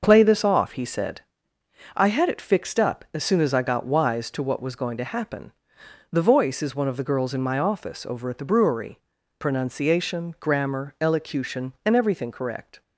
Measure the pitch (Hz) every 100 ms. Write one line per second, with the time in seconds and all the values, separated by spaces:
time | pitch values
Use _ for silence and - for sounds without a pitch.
0 | - 220 214 214 208 170 95 - 123 -
1 | 92 82 _ _ _ _ _ _ - -
2 | 202 220 349 - - 190 - - 185 -
3 | - 156 - 180 147 127 127 123 123 151
4 | 139 117 117 - 135 127 131 120 123 117
5 | - 240 220 - - _ _ _ - -
6 | _ 165 175 277 165 - 147 135 139 127
7 | 135 135 131 131 131 135 175 202 - -
8 | - 120 123 120 143 226 190 117 104 -
9 | _ _ _ _ 147 135 127 - 147 175
10 | - 175 170 160 156 143 139 135 143 _
11 | 160 160 156 143 123 131 131 _ 214 240
12 | 220 185 120 - 123 110 - - _